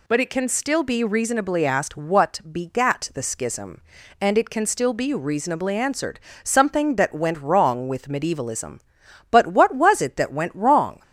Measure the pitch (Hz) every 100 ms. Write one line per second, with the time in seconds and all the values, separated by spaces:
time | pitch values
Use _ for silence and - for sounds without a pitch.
0 | _ 240 247 269 254 - - 311 269 233
1 | 226 220 226 233 190 175 143 135 147 -
2 | 147 196 165 - 160 165 175 - 247 -
3 | - - - - 120 - 98 - _ -
4 | - - 202 208 233 226 214 - 247 226
5 | 262 240 139 151 180 165 185 202 269 -
6 | 95 - - - - 269 285 302 302 214
7 | 185 151 165 160 139 190 147 123 131 131
8 | 139 143 160 151 120 113 76 - _ _
9 | - - _ 233 165 196 392 262 349 415
10 | 147 - 139 139 170 - 233 285 113 -
11 | _